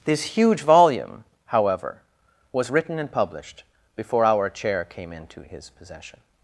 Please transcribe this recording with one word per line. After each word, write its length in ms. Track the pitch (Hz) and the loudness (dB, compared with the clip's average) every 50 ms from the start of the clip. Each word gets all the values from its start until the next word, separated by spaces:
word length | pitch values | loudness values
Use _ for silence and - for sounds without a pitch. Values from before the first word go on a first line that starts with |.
| _ | _
This 200 | 151 151 147 - | -2 -2 -2 -4
huge 380 | - - 220 226 226 214 - | -4 0 2 4 4 2 2
volume, 640 | - 151 156 170 175 160 131 87 58 50 50 - - _ _ _ _ | 4 6 8 8 8 6 4 -2 -8 -10 -14 -20 -20 _ _ _ _
however, 560 | - - 113 104 98 92 90 - - - - _ _ _ _ _ _ _ _ _ _ | -2 0 2 2 2 0 -2 -6 -12 -12 -14 _ _ _ _ _ _ _ _ _ _
was 200 | - 127 123 120 | -4 -4 -4 0
written 300 | 135 160 160 - 165 160 | -2 -2 -2 -2 -8 -8
and 120 | 151 131 | -8 -6
published 520 | - 127 104 82 82 76 - - - - _ _ _ _ _ _ _ | -2 -2 -2 -2 -4 -16 -16 -16 -20 -20 _ _ _ _ _ _ _
before 260 | - 110 - - 117 113 | -14 -8 -2 0 2 4
our 260 | 110 110 104 98 98 | 4 2 2 0 -4
chair 360 | - - - 107 98 92 87 | -6 -6 -4 -4 -4 -4 -6
came 260 | - - - 90 85 | -8 -12 -16 -14 -14
into 300 | 85 80 80 - - 76 | -14 -16 -18 -18 -20 -20
his 280 | 69 - 92 71 - - | -18 -18 -18 -18 -18 -20
possession. 480 | _ _ 82 - 82 78 - - - _ _ _ _ _ | _ _ -20 -20 -20 -20 -20 -20 -20 _ _ _ _ _